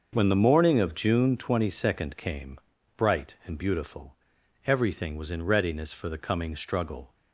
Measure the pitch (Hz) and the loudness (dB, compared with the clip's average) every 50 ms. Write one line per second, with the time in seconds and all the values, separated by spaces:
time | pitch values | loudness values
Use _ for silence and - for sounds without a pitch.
0 | _ _ - 117 101 98 98 98 104 120 143 160 170 170 151 120 98 87 80 - | _ _ 0 2 4 4 4 6 6 6 6 6 6 6 4 4 2 0 -2 0
1 | - 107 113 120 127 135 127 113 - - 123 113 110 101 - - - 107 - - | 2 2 4 4 4 2 0 -2 -2 0 0 0 0 -2 -2 0 0 0 0 0
2 | 82 71 - - - 92 76 71 67 67 67 - _ _ _ _ _ _ _ - | -6 -8 -8 -6 -6 -6 -6 -6 -10 -12 -16 -18 _ _ _ _ _ _ _ 0
3 | 113 107 95 76 71 - - _ - - 85 73 92 98 92 82 73 - - 71 | 2 2 2 2 -2 -12 -20 _ -10 -10 -8 -4 -2 -2 -2 -2 -4 -8 -12 -16
4 | 69 67 _ _ _ _ _ _ _ _ _ _ _ - 139 127 123 101 87 - | -16 -16 _ _ _ _ _ _ _ _ _ _ _ 0 2 2 2 -2 0 -4
5 | - 80 76 78 78 78 87 82 82 90 107 104 90 87 80 78 78 - - - | -6 -6 -6 -8 -6 -6 -6 -6 0 2 2 2 2 0 -4 -4 -6 -8 -10 -8
6 | - 85 80 76 - - 98 85 82 80 80 - - - - 90 85 78 71 - | -8 -8 -8 -6 -4 -4 -2 -2 -2 -4 -6 -8 -6 -4 -2 -4 -2 -4 -8 -14
7 | - _ _ _ _ _ | -14 _ _ _ _ _